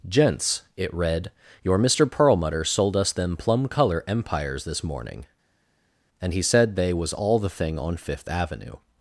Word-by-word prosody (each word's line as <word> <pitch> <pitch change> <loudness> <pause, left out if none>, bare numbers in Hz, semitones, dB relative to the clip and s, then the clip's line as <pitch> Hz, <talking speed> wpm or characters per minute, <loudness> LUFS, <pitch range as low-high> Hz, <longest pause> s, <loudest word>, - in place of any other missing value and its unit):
"Gents," - - +3
it - - -4
read. 85 +2 -2 0.3
"Your 95 0 +2
Mister 130 +7 +5
Perlmutter 80 - +3
sold 100 0 +2
us 100 0 +2
them 90 -2 -3
plum 115 +9 +1
color 130 - +1
Empires 85 - -4
this - - -5
morning, - - -9 0.9
and 90 -1 -3
he 95 +1 -2
said 115 +1 +4
they 90 -1 +1
was 85 -1 -2
all 105 +3 +2
the 100 -3 -3
thing 80 -2 -4
on 85 +1 -5
Fifth - - -9
Avenue. 85 0 -6
90 Hz, 165 wpm, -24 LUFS, 85-110 Hz, 0.9 s, Mister